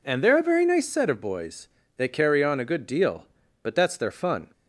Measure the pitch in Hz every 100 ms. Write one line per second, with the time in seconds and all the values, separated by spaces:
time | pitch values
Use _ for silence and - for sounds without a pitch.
0 | 135 127 196 302 330 339 349 349 - 320
1 | 226 117 104 92 82 - - _ _ -
2 | 127 - 151 147 143 139 123 165 107 139
3 | 170 82 - _ _ _ 113 139 175 -
4 | 107 - 180 113 80 _